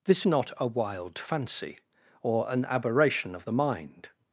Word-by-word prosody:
This 190 Hz, -2 st, +5 dB
not 150 Hz, -10 st, +3 dB
a 130 Hz, -, 0 dB
wild 100 Hz, -8 st, -3 dB
fancy -, -, -5 dB, 0.4 s
or 115 Hz, -1 st, 0 dB
an 125 Hz, 0 st, +1 dB
aberration 130 Hz, -5 st, +2 dB
of 90 Hz, -, -16 dB
the 110 Hz, -, -7 dB
mind. 125 Hz, -, -1 dB
120 Hz, 155 wpm, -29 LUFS, 100-135 Hz, 0.4 s, This